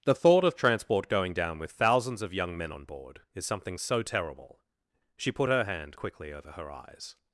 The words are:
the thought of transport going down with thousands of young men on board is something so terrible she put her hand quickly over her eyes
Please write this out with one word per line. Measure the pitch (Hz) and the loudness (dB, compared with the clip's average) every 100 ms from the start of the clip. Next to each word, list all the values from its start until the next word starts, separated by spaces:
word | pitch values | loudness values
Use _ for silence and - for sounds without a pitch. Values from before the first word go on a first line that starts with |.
the | - | 2
thought | 127 170 180 | 6 8 8
of | 180 | 6
transport | - 127 110 - 101 - | 4 4 4 2 -2 2
going | 104 90 | 0 0
down | 87 85 80 | -2 -4 -4
with | 78 | -10
thousands | - 113 123 123 113 | 2 4 4 2 -6
of | 101 | -6
young | 92 90 85 | -4 -4 -4
men | 82 | -8
on | 76 69 | -8 -12
board | 69 65 - _ | -14 -14 -18 _
is | - - | -12 -6
something | 104 - 90 | -6 -6 -8
so | - 120 | -2 -2
terrible | 113 104 82 67 65 - _ _ _ _ _ _ | 0 -4 -4 -8 -18 -20 _ _ _ _ _ _
she | 135 | -6
put | 123 131 | -2 0
her | 131 | 0
hand | 101 87 73 | 0 -6 -10
quickly | - 101 - 78 | -10 -12 -10 -14
over | 73 73 | -12 -14
her | 80 73 | -14 -12
eyes | 73 - - - - _ | -14 -18 -18 -18 -18 _